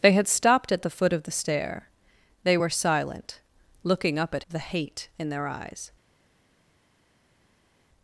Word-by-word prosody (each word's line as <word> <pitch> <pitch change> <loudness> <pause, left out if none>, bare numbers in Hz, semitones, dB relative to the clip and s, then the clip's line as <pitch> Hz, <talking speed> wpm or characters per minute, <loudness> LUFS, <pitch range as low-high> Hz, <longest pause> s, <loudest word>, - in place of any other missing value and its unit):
They 200 0 +10
had 200 +1 +4
stopped 235 +2 +5
at 185 -1 +2
the 175 - -3
foot 180 +2 +1
of 165 -3 -1
the 170 - -10
stair; 155 -2 -3 0.5
they 180 -1 +5
were 170 -1 +1
silent, - - -1 0.4
looking 180 -3 +1
up 165 0 -2
at 140 - -4
the 165 -2 -6
hate 160 -4 -6
in 160 -2 -5
their 145 0 -4
eyes. - - -10
170 Hz, 150 wpm, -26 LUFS, 155-190 Hz, 0.5 s, They